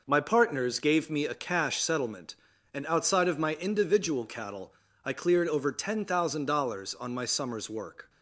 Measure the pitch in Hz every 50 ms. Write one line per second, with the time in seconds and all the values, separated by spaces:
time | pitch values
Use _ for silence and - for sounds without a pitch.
0 | _ - 143 147 147 - 220 233 233 - 151 135 123 123 120 - - 147 156 160
1 | - - 156 147 147 - 117 - - - 180 175 156 127 - - - - 165 151
2 | 131 113 104 92 82 - - _ _ _ _ _ _ _ - 139 143 156 165 165
3 | 160 - 196 185 180 180 165 139 156 156 160 - 175 196 214 208 202 156 196 208
4 | 175 165 151 127 113 - - 117 110 101 101 98 92 - _ _ _ _ _ _
5 | _ 131 135 - - 175 175 175 170 165 156 143 131 143 127 - - 190 220 220
6 | 202 - 185 180 170 151 131 156 143 131 147 151 139 123 107 98 98 95 - -
7 | 127 123 123 123 123 113 - - 139 123 117 107 98 - 110 110 98 82 - -
8 | - _ _ _